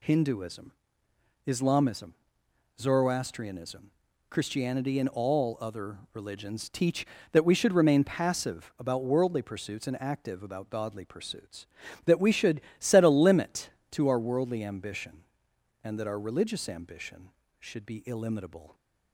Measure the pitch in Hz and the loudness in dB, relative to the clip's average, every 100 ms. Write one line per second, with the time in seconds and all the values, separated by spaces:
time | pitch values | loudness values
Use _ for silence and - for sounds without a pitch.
0 | - 156 143 107 90 - - _ _ _ | 2 0 2 -4 -8 -14 -20 _ _ _
1 | _ _ _ _ - 123 131 139 135 101 | _ _ _ _ -6 -2 2 4 2 -2
2 | 87 _ _ _ _ _ _ - 127 131 | -16 _ _ _ _ _ _ -8 0 2
3 | 127 127 127 - 110 92 85 - 98 _ | 2 -2 -6 -10 -10 -10 -14 -18 -20 _
4 | _ _ _ - 147 143 123 131 131 135 | _ _ _ -4 -2 -4 -2 -2 -2 -2
5 | 131 123 123 151 120 - 113 110 101 101 | -2 -2 0 0 -2 -4 -10 -8 -12 -12
6 | - 110 101 101 101 107 - - 170 - | -16 -12 -10 -10 -10 -10 -12 -2 -2 -2
7 | - - - 160 165 180 233 180 156 143 | -12 -18 2 4 6 4 4 4 6 6
8 | 139 - 170 180 - 82 - - 127 127 | 2 -2 -2 -2 -6 -8 -16 -10 -4 -4
9 | 127 147 180 160 - 104 - 107 - 127 | 0 2 2 0 -6 -12 -10 -10 -8 -6
10 | 135 143 - 92 98 95 98 113 110 101 | -6 -6 -8 -10 -10 -12 -10 -8 -8 -10
11 | 90 - - - _ - - _ - - | -16 -16 -14 -16 _ -20 -20 _ -20 -4
12 | - 165 202 208 196 151 - _ - 196 | 2 6 6 4 2 2 -6 _ 6 8
13 | 175 139 175 185 - - - _ _ - | 10 8 8 6 2 -10 -14 _ _ -2
14 | 139 123 117 127 123 117 104 98 104 98 | 2 2 0 -2 -2 -4 -6 -8 -8 -10
15 | - - _ _ _ _ _ _ 110 107 | -14 -20 _ _ _ _ _ _ -10 -6
16 | 107 104 107 131 220 220 - 85 85 85 | -4 -4 -4 -2 -2 -4 -8 -10 -14 -14
17 | - 85 95 _ _ _ - 113 104 110 | -16 -16 -20 _ _ _ -14 -14 -12 -12
18 | - 113 113 107 90 80 78 _ _ _ | -10 -8 -6 -6 -8 -16 -20 _ _ _
19 | _ | _